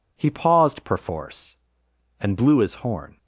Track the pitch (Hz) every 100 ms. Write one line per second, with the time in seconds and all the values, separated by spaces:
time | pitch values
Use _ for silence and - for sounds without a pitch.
0 | _ _ 151 - 165 170 151 - - 92
1 | - 80 73 - - _ _ _ _ _
2 | _ _ 104 95 127 147 101 - 123 92
3 | 71 _